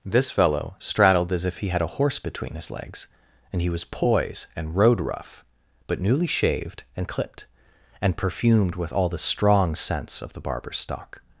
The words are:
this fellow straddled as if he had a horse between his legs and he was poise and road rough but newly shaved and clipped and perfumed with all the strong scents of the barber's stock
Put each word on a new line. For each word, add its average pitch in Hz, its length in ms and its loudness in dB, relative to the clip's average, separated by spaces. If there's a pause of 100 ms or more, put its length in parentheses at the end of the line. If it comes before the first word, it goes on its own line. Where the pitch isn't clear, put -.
this 117 280 2
fellow 80 480 2
straddled 92 520 4
as 87 140 0
if 90 140 -2
he 101 80 -4
had 87 140 0
a 82 140 -2
horse 139 220 0
between - 380 -8
his 80 160 -6
legs - 340 -10 (480)
and 92 80 0
he 87 80 2
was 85 140 -2
poise - 720 0
and 80 200 -6
road 104 240 6
rough - 440 -8 (420)
but - 160 -2
newly 131 240 2
shaved - 560 -2 (160)
and 90 100 -4
clipped - 380 -6 (560)
and 98 160 0
perfumed 101 580 2
with 85 160 -4
all 87 180 0
the 82 100 -4
strong 98 560 2
scents - 480 -2
of - 100 -12
the 82 80 -12
barber's - 380 -6
stock - 420 -8 (180)